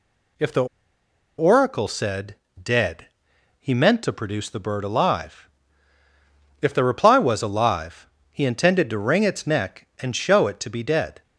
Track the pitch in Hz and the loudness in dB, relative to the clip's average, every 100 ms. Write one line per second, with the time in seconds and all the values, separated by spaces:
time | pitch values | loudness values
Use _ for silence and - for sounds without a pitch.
0 | _ _ _ _ 151 143 127 _ _ _ | _ _ _ _ -2 -2 -4 _ _ _
1 | _ _ _ - 160 247 262 - 101 - | _ _ _ 0 4 4 4 -2 -6 -4
2 | 107 98 101 - _ - 90 120 95 82 | -4 -4 -10 -18 _ -14 0 0 0 -4
3 | - _ _ _ _ _ - 123 170 233 | -20 _ _ _ _ _ -2 2 4 2
4 | 147 - 107 104 - 110 101 104 101 113 | -2 -6 -6 -6 -8 -8 -6 -6 -2 0
5 | 180 98 - - - _ _ _ _ _ | 0 -2 -6 -18 -20 _ _ _ _ _
6 | _ _ _ _ _ _ 143 - 127 123 | _ _ _ _ _ _ -2 0 0 4
7 | 208 262 151 107 107 104 117 87 80 - | 6 6 2 0 -2 0 0 0 -6 -16
8 | - _ _ - 135 117 175 185 131 110 | -20 _ _ -4 -4 2 2 2 -2 -2
9 | 104 175 214 - - 151 95 - _ - | 0 0 0 -2 -4 -2 -4 -10 _ -10
10 | 131 117 - 202 117 98 117 117 117 156 | -6 -4 2 2 2 -2 -10 -8 -2 -2
11 | 80 - _ | -4 -10 _